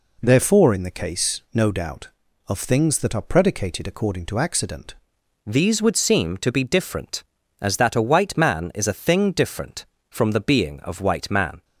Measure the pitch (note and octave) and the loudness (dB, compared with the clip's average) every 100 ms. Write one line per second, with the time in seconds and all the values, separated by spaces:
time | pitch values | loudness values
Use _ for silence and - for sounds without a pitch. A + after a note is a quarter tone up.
0 | _ - A#2 B2+ - G3+ D#3 F#2+ F2+ - | _ -4 4 4 6 6 6 4 -4 -6
1 | F2+ F2+ - - _ A2 A2 F#2+ E2 D2 | -6 -4 -4 -6 _ 0 0 0 -8 -10
2 | - _ _ _ - G2 - C3 D#3 - | -18 _ _ _ -8 -8 0 2 2 0
3 | A#2 A2 - E3 F#3 - F#2+ - E2+ - | -2 -4 0 2 2 0 -6 -6 -10 -4
4 | G#2+ F#2+ F2 G#2 E3 - - - - - | -4 -4 -6 -4 -2 -4 -6 -10 -16 -20
5 | _ _ _ _ - B2 G3 A3 A3 - | _ _ _ _ -2 2 2 2 0 0
6 | - G#3 E2+ F#2 - C3+ B2+ F#3 - D#2+ | 2 2 0 -2 -2 -2 0 -2 -2 -10
7 | - - _ _ _ _ G2+ - A#2 A#2+ | -8 -14 _ _ _ _ -4 0 2 2
8 | A2+ D#3+ G3+ - D#3+ E2 F2 - G#2 - | 2 2 2 0 0 0 -6 -4 -4 -2
9 | - F3+ G3+ E3+ B2+ - C2+ - - _ | 0 2 2 0 -2 -2 -12 -14 -18 _
10 | _ - A2 G#2+ - C3+ D#2 C#2+ - E2+ | _ -2 0 0 2 2 2 -6 -12 -2
11 | F#2+ E2+ - G2+ F2 E2+ _ _ | -2 -2 -2 -2 -2 -6 _ _